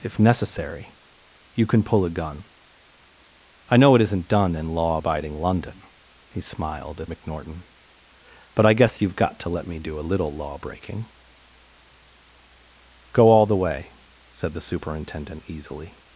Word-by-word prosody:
If -, -, -9 dB
necessary 115 Hz, +3 st, +1 dB, 0.6 s
you 115 Hz, -2 st, +1 dB
can 110 Hz, -2 st, +3 dB
pull 110 Hz, -3 st, +2 dB
a -, -, -3 dB
gun 80 Hz, -3 st, -8 dB, 1.2 s
I 120 Hz, -, +5 dB
know 135 Hz, +1 st, +9 dB
it 120 Hz, -, +6 dB
isn't 100 Hz, -5 st, -1 dB
done 100 Hz, -4 st, +2 dB
in 80 Hz, 0 st, -6 dB
law 80 Hz, 0 st, -1 dB
abiding 75 Hz, -1 st, -3 dB
London," 90 Hz, +1 st, -4 dB, 0.5 s
he -, -, -9 dB
smiled 80 Hz, -2 st, -8 dB
at -, -, -10 dB
McNorton, 80 Hz, +2 st, -11 dB, 0.9 s
"but 110 Hz, -, +5 dB
I 110 Hz, -, +8 dB
guess 115 Hz, -1 st, +3 dB
you've 100 Hz, -4 st, -1 dB
got -, -, -1 dB
to -, -, -6 dB
let 85 Hz, +2 st, -5 dB
me 85 Hz, -2 st, -9 dB
do 80 Hz, -1 st, -9 dB
a -, -, -6 dB
little 80 Hz, -2 st, -2 dB
law 75 Hz, -1 st, -9 dB
breaking." 110 Hz, +3 st, -11 dB, 2.0 s
"Go 115 Hz, -2 st, +7 dB
all 110 Hz, -1 st, +8 dB
the 105 Hz, -1 st, +1 dB
way," 95 Hz, -1 st, -4 dB, 0.4 s
said -, -, -7 dB
the -, -, -8 dB
superintendent 80 Hz, 0 st, -8 dB
easily. 75 Hz, -3 st, -13 dB
85 Hz, 150 wpm, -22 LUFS, 80-110 Hz, 2.0 s, know